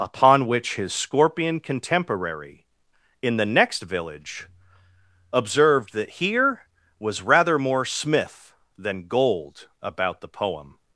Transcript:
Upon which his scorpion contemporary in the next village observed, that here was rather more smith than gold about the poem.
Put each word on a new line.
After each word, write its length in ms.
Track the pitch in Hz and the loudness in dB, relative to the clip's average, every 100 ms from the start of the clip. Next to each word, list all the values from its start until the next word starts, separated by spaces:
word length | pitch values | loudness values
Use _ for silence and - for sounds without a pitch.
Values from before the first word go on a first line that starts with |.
Upon 460 | 92 - 131 139 120 | -10 4 6 6 4
which 300 | 120 - - | -2 -2 -6
his 160 | 92 | -6
scorpion 640 | - - 135 156 170 165 165 | -6 -2 2 2 2 -4 -4
contemporary 1040 | - 135 - 175 175 101 87 78 71 73 _ _ _ _ _ _ | -6 -8 -2 -2 0 -4 -4 -8 -14 -20 _ _ _ _ _ _
in 160 | 127 113 | -2 0
the 80 | |
next 380 | 104 135 247 - | 2 2 2 -2
village 640 | 87 90 82 73 73 - - _ _ _ _ _ _ _ _ | -8 -8 -8 -14 -16 -16 -18 _ _ _ _ _ _ _ _
observed, 640 | 127 110 139 151 139 107 | -2 0 4 6 4 0
that 160 | 110 104 | -8 -8
here 520 | - 185 233 269 240 _ _ _ _ | -6 -4 0 0 -2 _ _ _ _
was 240 | 107 101 | -6 -6
rather 380 | 95 151 170 151 | 2 4 4 0
more 260 | 135 131 | 0 -2
smith 720 | 123 - 151 151 98 - - _ _ - | -2 -6 0 0 0 -12 -20 _ _ -10
than 280 | 101 95 87 | -8 -8 -4
gold 600 | 120 131 90 73 - - _ | 0 0 0 -8 -20 -20 _
about 420 | 98 80 92 87 | -12 -4 -4 -4
the 60 | 78 | -18
poem. 520 | - 104 85 71 _ _ | -6 -6 -6 -14 _ _